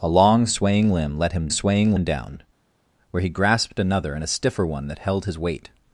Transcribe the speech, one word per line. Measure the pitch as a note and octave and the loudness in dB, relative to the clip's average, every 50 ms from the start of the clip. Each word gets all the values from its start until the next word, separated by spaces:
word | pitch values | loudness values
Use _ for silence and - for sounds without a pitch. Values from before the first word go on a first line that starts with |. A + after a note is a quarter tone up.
| - | -2
A | |
long, | E2 E2+ F2+ F#2+ G#2 A2 A#2 A#2+ | 2 4 6 6 6 6 4 2
swaying | G#2+ - - G#2 G2+ G2+ G#2 G#2+ G#2+ | 0 0 0 0 2 2 4 2 2
limb | F#2 E2+ D#2 C#2+ D2 D2+ | 2 0 0 -2 -2 -2
let | E2+ E2+ F2 | -2 -2 0
him | F2+ D#2+ D2+ | -2 -4 -2
swaying | C#2+ - - G2+ G2+ G2+ G#2+ G#2+ G#2 | -4 -2 0 2 2 4 2 2 2
and | F#2 F2 | 2 0
down, | D#2+ D#2 C2 G#1 G1+ G1+ - - _ _ _ _ _ _ _ _ _ _ _ _ _ | -2 -2 -4 -6 -12 -16 -18 -20 _ _ _ _ _ _ _ _ _ _ _ _ _
where | - - | -4 -2
he | F#2+ F2+ | -2 -2
grasped | D2 F#2 F#2+ G2+ A2+ A2+ - - - - | -2 0 2 2 2 2 0 -6 -4 -2
another | G2 F#2 G2 F#2+ D#2+ D2+ C#2+ | 0 0 0 0 0 -2 -6
and | D2+ D#2 | -6 -6
a | |
stiffer | - - - - C3 - - F#2 | -6 -6 -2 -2 -2 0 0 -4
one | E2 D2+ C#2 C#2+ | -2 -4 -6 -8
that | C#2+ D2 - | -8 -10 -6
held | - G2 G2 G2 F#2 | -4 -2 -2 -2 -2
his | G2+ D#2+ | -4 -6
weight. | D#2+ E2 F2 D#2 - - - _ _ _ _ | -4 -4 -4 -4 -6 -10 -20 _ _ _ _